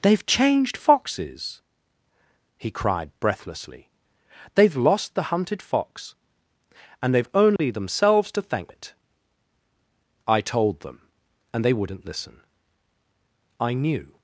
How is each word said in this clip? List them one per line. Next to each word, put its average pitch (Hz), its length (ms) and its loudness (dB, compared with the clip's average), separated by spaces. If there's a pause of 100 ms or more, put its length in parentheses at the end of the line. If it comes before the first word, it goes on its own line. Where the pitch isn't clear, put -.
"They've 202 240 4
changed 269 520 2
foxes," - 840 0 (960)
he 113 140 -8
cried 87 480 -2
breathlessly. 80 720 -4 (640)
"They've 202 200 6
lost 143 400 2
the 180 80 -2
hunted 180 380 -4
fox, - 540 -6 (880)
and 127 120 0
they've 123 200 0
only 196 360 4
themselves 202 600 0
to 202 100 -4
thank 98 300 -8
it. - 260 -20 (1300)
I 110 140 2
told 107 400 -2
them, 64 200 -16 (520)
and 117 100 -2
they 123 100 4
wouldn't 95 320 -6
listen. - 360 -14 (1160)
I 120 140 -2
knew." 131 400 -4 (100)